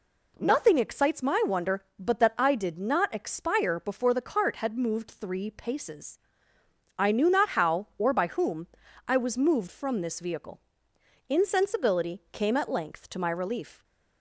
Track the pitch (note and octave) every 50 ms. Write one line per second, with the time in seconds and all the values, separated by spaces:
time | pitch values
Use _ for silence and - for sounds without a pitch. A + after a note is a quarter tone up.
0 | _ _ _ _ _ _ _ - - E4+ A4 C#5+ - A#4 E4+ C#4 G#3+ - - -
1 | C#4 D4+ D#4 - C4 C4 D#4+ A4 A#4 C4 G3 F3+ F3 F#3+ F#3+ G3 _ _ _ -
2 | F#3 G3+ A#3 - A#3 A3 - - B3+ C#4 C#4 A3 G3 F3+ D#3 E3+ G3 A3 C#4 E4
3 | G4 - - G#3 - - - - _ E4 F#4 A4 A3+ F#3 E3 E3+ _ G3+ G3 -
4 | B3 B3 A#3+ B3 B3 - - G#4 G#4 B3 - - - A3 A3 A#3+ B3+ A3+ G#3+ A3+
5 | A3 - - _ A3 F3+ F3+ F#3 G3 G#3+ _ - - A3+ C4 D4 - - D3+ D3
6 | - - - _ _ _ _ _ _ _ _ _ _ _ _ _ _ _ _ -
7 | G3 G#3 G#3+ A#3 D4 F4 F#4 F#4+ G#4 - - G#3+ F3 E3 D#3+ F3+ G#3+ _ _ -
8 | G3+ B3+ C4+ G3+ F3 E3+ - - F4+ A#3+ E3 D#3 E3+ _ - _ _ - - -
9 | _ - B3+ C4 A#3 B3 A3 A#3+ C#4 E4 E4 B3 F#3 F3 - - C#4+ C4+ B3+ G#3
10 | E3+ E3 - - F3 F3+ E3+ C#3+ - - - _ _ _ _ _ _ _ _ _
11 | _ _ _ _ _ _ C4 E4 G4+ - - F#4 F#4+ G4 - G#4 D4+ A3 F#3 F3
12 | E3 E3+ F3 G3+ _ _ - - G#3+ G#3 A#3+ C#4 - - - F#3 D#3+ D3 - -
13 | - - - F#3+ F3+ E3+ E3+ F3 F3+ F#3+ A3+ G3 D3+ - - _ _ _ _ _
14 | _ _ _ _